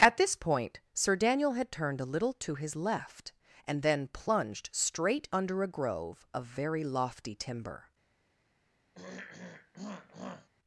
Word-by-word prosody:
At 230 +1 +11
this 385 +1 +5
point - - -1 0.2
Sir 195 - +5
Daniel 260 +8 +4
had 255 -1 -2
turned 145 -4 -2
a 130 - -5
little 225 - +1
to 165 - -5
his 150 +1 -5
left, 205 +9 -4 0.3
and 145 0 -2
then 150 -3 +3
plunged 170 - -1
straight 215 - +2
under 190 0 +1
a 195 - +1
grove 110 - -4
of 125 - -4
very 150 +6 -3
lofty 125 -4 -3
timber. 120 +1 -8
155 Hz, 130 wpm, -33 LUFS, 135-220 Hz, 0.3 s, At